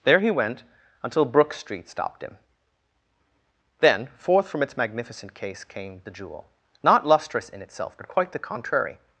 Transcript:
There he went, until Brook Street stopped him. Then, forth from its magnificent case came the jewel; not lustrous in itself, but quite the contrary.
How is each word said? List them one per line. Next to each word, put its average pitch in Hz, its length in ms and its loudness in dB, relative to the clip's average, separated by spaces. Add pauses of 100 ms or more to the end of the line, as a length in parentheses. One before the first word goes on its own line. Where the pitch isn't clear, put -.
There 156 160 6
he 220 120 2
went, 123 320 -2 (400)
until 143 220 2
Brook 147 280 4
Street - 360 -14
stopped - 340 -8
him. - 120 -14 (1400)
Then, 123 280 4 (100)
forth 185 300 2
from 147 160 -2
its - 140 -6
magnificent 113 560 -6
case 98 300 -10
came 95 420 -14
the 107 60 -14
jewel; 87 380 -14 (320)
not 170 240 4
lustrous 151 440 2
in 98 120 -16
itself, - 340 -10
but - 120 -20
quite 180 240 -2
the 143 80 -8
contrary. - 580 -4 (220)